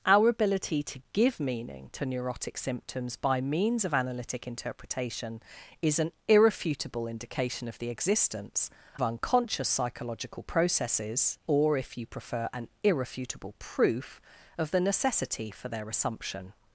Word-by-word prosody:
Our 205 +4 +8
ability 195 -9 +1
to 145 -2 -8
give 235 +2 +3
meaning 115 - -5
to 140 - -5
neurotic 125 -1 -4
symptoms 125 -1 -4
by 135 -1 +1
means 190 - +1
of 175 - -3
analytic 125 -1 -2
interpretation 120 -1 -6 0.4
is 155 -1 +3
an 160 +1 0 0.2
irrefutable 195 - +4
indication 120 +2 -4
of 115 - -9
the 120 - -6
existence 120 - +2 0.3
unconscious 140 - +1
psychological 120 -1 -1
processes 125 -9 +3
or, 150 -1 +3
if 130 - -7
you 120 -1 -8
prefer, 115 -1 -5
an 120 -2 -8
irrefutable 130 -9 -1
proof - - 0 0.4
of 160 -1 -2
the 185 - +4
necessity 180 - +2
for 125 - -10
their 110 -3 -7
assumption. 95 -3 -2
130 Hz, 130 wpm, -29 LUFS, 120-170 Hz, 0.4 s, Our